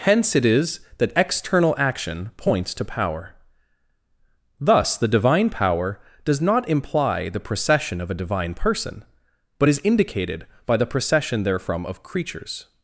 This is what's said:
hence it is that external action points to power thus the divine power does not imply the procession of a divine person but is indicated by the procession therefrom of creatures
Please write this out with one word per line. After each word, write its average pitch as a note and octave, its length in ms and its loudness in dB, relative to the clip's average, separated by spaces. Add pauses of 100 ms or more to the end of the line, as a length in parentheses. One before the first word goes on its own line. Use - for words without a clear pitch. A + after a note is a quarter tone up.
hence G#3+ 340 2
it B2+ 100 4
is B2+ 340 2 (180)
that A#2 180 0
external F3 640 2
action A2 580 -4
points G2 380 -2
to - 100 -6
power E2+ 520 -4 (1200)
thus D3+ 380 2
the A#2 100 2
divine B2+ 440 4
power F#2 500 0 (240)
does C#3+ 160 0
not A3 260 0
imply C#3 640 0
the G2 100 -6
procession G#2+ 640 0
of F2 80 -6
a F#2+ 60 -2
divine F2 400 -4
person - 500 -2 (540)
but C#3 100 6
is C#3+ 160 2
indicated G2 640 0 (180)
by A#2 120 2
the A#2 80 2
procession B2+ 580 -2
therefrom F#2 420 -2
of - 160 -10
creatures - 680 -8 (160)